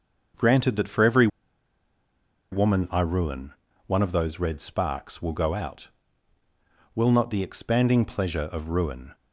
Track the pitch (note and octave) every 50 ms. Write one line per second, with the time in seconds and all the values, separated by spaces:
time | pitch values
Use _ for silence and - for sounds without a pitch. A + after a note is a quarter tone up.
0 | _ _ _ _ _ _ _ - A#2+ A#2 C3 C3+ - C3 G#2+ G2+ G2 - - -
1 | G#2+ A#2 A2+ C#3 - - _ _ _ _ _ _ _ _ _ _ _ _ _ _
2 | _ _ _ _ _ _ _ _ _ _ F#2+ G2 G#2 G#2+ G2+ F#2 F2+ - - F2+
3 | F2+ D#2+ F2 F#2 F2 D2+ C2+ C2 C2+ C#2+ - _ _ _ _ _ _ - F#2+ F#2+
4 | G2+ F2+ E2+ F2 E2 D#2+ D#2+ - F2 E2 D#2+ D2 - - _ - F#2 D#2 C#2+ C#2
5 | - - - - - E2+ D#2 D#2 E2 D#2 E2+ G#2 F#2 C#2 - - - - _ _
6 | _ _ _ _ _ _ _ _ _ _ _ _ _ _ _ _ _ _ _ A2
7 | A#2 B2 A#2+ A#2+ A#2 - G#2+ G2+ F#2+ - - - - - A#2 A#2+ B2 A#2+ B2+ A#2+
8 | A2+ - - - F#2+ F2 D#2+ E2 D2 D#2+ - D#2+ D#2+ D#2+ E2 F2+ F2 D2 B1+ B1+
9 | C2 C#2 - _ _ _